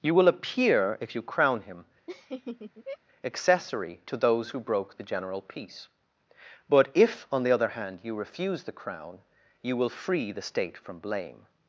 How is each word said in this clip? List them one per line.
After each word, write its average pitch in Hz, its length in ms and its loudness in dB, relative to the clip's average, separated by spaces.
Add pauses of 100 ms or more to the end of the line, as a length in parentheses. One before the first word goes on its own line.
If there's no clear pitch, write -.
You 160 140 0
will 185 120 8
appear, 156 720 2
if - 140 -8
you 117 80 -4
crown 131 400 0
him, 90 240 -18 (1400)
accessory 123 800 0
to 135 100 -6
those 117 340 2
who 131 100 -6
broke 104 360 -2
the - 80 -12
general 95 380 -6
peace. - 460 -14 (800)
But 139 260 8
if, 226 380 4
on 135 100 0
the 123 100 2
other 113 180 4
hand, 98 340 -8
you 113 100 -6
refuse 170 500 -6
the - 80 -10
crown, 87 480 -12 (420)
you 123 140 -4
will 120 140 0
free 127 420 -4
the 95 100 -8
State - 360 -4
from 87 220 -16
blame. 92 460 -8 (220)